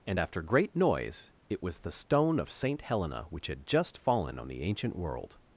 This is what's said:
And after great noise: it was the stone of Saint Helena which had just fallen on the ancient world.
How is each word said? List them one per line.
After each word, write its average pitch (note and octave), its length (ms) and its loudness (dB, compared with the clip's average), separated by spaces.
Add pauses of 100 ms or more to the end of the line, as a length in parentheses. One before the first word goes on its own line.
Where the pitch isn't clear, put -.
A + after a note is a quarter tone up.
And F#2+ 140 0
after E2+ 240 0
great A#2+ 360 2
noise: E2 560 0 (160)
it G2+ 120 -4
was F2+ 180 -4
the E2+ 120 -6
stone D3+ 480 2
of D#2 120 -4
Saint C#3+ 320 -2
Helena D#2 460 -2
which D#2 180 -8
had C2+ 180 -6
just E3 320 2
fallen F#2+ 400 2
on A#1 80 -8
the C2 160 -6
ancient G#2 340 -2
world. B1+ 440 -6 (180)